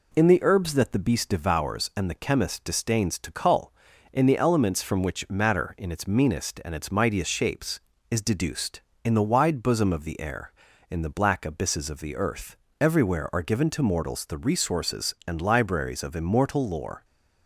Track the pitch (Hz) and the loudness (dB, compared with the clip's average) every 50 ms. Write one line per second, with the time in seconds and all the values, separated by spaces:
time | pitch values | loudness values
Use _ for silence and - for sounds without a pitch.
0 | _ _ - 156 165 170 180 180 - 156 190 196 180 160 143 135 110 - - 104 | _ _ 2 4 8 8 8 8 6 4 4 4 2 2 2 2 2 2 0 -2
1 | 85 120 120 110 - _ 107 85 73 95 85 82 76 64 53 55 - - _ - | 0 2 0 0 0 _ -2 0 2 2 2 2 0 -2 -4 -6 -8 -6 _ -4
2 | 98 90 80 _ - - 139 135 92 80 - - _ - - - - - 113 113 | -4 -4 -4 _ -2 0 2 2 2 0 -4 -8 _ -6 -6 -4 -2 0 0 0
3 | 101 82 - - - - - - - 180 170 - - - _ _ _ - - _ | 0 0 -2 -6 -12 -14 -14 -2 2 2 2 2 -2 -8 _ _ _ -20 -20 _
4 | _ _ - 135 131 131 135 - 135 165 175 160 120 98 92 - - - 104 95 | _ _ 0 4 4 4 4 4 4 2 4 4 2 2 0 -2 -2 -2 -2 0
5 | 92 92 - - - - 98 95 107 110 104 87 64 - - - 107 87 82 - | 0 0 -2 -4 -10 -6 -2 0 0 2 2 0 -4 -6 -8 -10 -8 -8 -8 -8
6 | - 98 98 123 143 135 90 73 - - - - - 85 80 76 - - 95 101 | -4 0 2 2 2 2 2 -2 -6 -10 -12 -12 -10 -8 -8 -8 -6 -2 0 2
7 | 117 117 104 95 78 - - - 123 95 - - - - - - _ _ _ _ | 2 2 2 0 -2 -4 -2 -2 -2 -2 -2 -4 -10 -12 -12 -12 _ _ _ _
8 | _ _ 120 113 - - 107 82 92 78 - - - - - - _ _ _ _ | _ _ -4 -2 0 -2 0 0 -2 -4 -4 -6 -8 -10 -10 -14 _ _ _ _
9 | _ 120 113 107 104 107 117 127 147 165 160 123 107 127 120 110 107 98 85 78 | _ 2 2 2 4 4 4 2 4 2 0 0 0 0 2 2 2 2 2 0
10 | 76 80 - - - 76 65 - - - _ _ - _ _ _ _ _ 90 85 | -4 -8 -8 -8 -8 -8 -8 -10 -12 -16 _ _ -20 _ _ _ _ _ -6 -4
11 | 80 78 71 87 104 101 92 - - 80 76 - 95 - - 85 71 76 76 71 | -4 -4 -2 0 2 2 2 0 -4 -10 -6 -4 -4 -2 -2 -4 -6 -8 -10 -8
12 | 78 76 67 62 98 78 - - - - - _ _ _ _ _ 143 160 165 165 | -8 -10 -4 -4 -4 -4 -4 -8 -14 -16 -18 _ _ _ _ _ 0 2 4 4
13 | 120 92 90 78 73 - - 90 85 - 110 117 156 160 - - 143 107 87 82 | 2 2 2 -2 -2 -2 -2 -4 0 0 0 0 0 0 0 0 2 2 2 0
14 | 76 69 60 - - - 85 76 - 131 180 - - - 87 82 78 - - - | 0 -2 -6 -8 -8 -8 -10 -4 -2 -2 0 0 -2 -2 -2 -2 -2 -4 -6 -4
15 | - - - _ _ - 85 80 85 101 113 123 117 92 92 78 67 64 62 - | -6 -6 -8 _ _ -6 -6 -2 0 2 4 4 2 2 0 -2 -2 -4 -6 -8
16 | - 69 80 85 82 87 104 123 135 - - 147 131 104 85 73 62 50 50 - | -8 -6 -6 -4 -2 2 2 2 2 2 0 -2 -2 -2 -4 -6 -6 -8 -12 -14
17 | _ _ _ _ _ _ _ _ _ | _ _ _ _ _ _ _ _ _